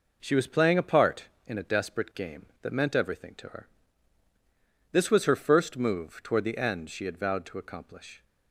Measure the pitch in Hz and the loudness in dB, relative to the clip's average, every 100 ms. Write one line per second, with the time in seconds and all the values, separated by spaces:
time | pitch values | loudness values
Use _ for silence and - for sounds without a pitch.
0 | _ _ - 139 127 - 160 180 170 156 | _ _ 0 0 0 2 4 2 4 4
1 | 98 - - _ - 101 92 104 - - | 4 2 -18 _ -10 -10 -2 -2 -2 -6
2 | - - 90 73 - _ - 123 143 135 | -6 -8 -10 -10 -20 _ -6 -2 0 0
3 | 90 87 - - - - - _ _ _ | -2 -6 -12 -18 -16 -16 -18 _ _ _
4 | _ _ _ _ _ _ _ _ _ 165 | _ _ _ _ _ _ _ _ _ 0
5 | 175 208 - 131 - 156 170 123 120 90 | 4 2 4 0 4 4 4 -2 -2 -2
6 | 80 - - 113 104 113 123 90 78 - | -6 -14 -2 0 0 -2 -4 -4 -8 -8
7 | 95 87 98 95 85 98 - 87 - 92 | -8 -4 -2 -2 -6 -14 -12 -14 -14 -20
8 | - - _ _ _ | -20 -20 _ _ _